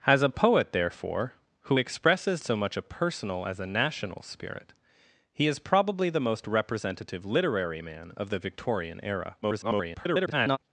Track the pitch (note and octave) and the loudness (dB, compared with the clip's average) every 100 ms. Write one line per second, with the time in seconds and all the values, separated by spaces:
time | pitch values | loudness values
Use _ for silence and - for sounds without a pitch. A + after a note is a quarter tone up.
0 | - C#3 C#3 - A3+ G3+ G2+ F#2 F2 - | 8 6 6 4 6 6 4 0 0 -2
1 | F2+ F2 B2 - _ _ - C3 A#2+ - | -4 -2 -2 -6 _ _ 0 2 2 2
2 | D#3+ F#3 - F3 - A2 G2+ G2+ - - | 2 2 0 -4 0 0 0 -2 -8 -4
3 | E3+ - G#2 F#2 F#2+ F#2 F#2 G2+ C#3+ - | -4 -2 -4 -4 -4 -6 -2 0 0 -2
4 | G2 - - - - - - _ _ _ | -8 -8 -14 -12 -10 -10 -14 _ _ _
5 | _ _ _ - D3+ C#3 - F#3+ G3+ F#3+ | _ _ _ 0 0 0 4 4 4 0
6 | F3+ D#3+ B2 A2 - A2 - A2 G2+ F#2 | 0 2 0 0 0 0 0 -4 -4 -6
7 | G#2 F2+ G2 C3+ F#3 G#2 F2 D#2+ E2 D#2+ | -8 -8 -2 0 2 0 -2 -4 -10 -12
8 | E2 - G2+ G2 G2 - - G#2 E2 E2+ | -14 -8 -4 -4 -4 -6 -2 -2 -4 -8
9 | - G2 - - G#2+ G#2 G#2+ G#2 E2+ E2+ | -6 -4 -6 -4 -2 -2 0 0 -2 -6
10 | F3 E3+ F3+ D3 B2+ C3+ _ | 0 0 0 0 0 0 _